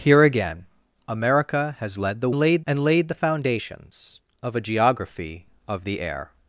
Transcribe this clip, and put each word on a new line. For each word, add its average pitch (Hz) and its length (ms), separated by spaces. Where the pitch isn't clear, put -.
Here 147 200
again 92 420
America 143 680
has 101 180
led 98 260
the 127 140
laid, 160 300
and 143 140
laid 160 300
the 160 40
foundations - 1080
of 117 140
a 98 60
Geography 104 840
of 95 160
the 101 160
Air. 76 320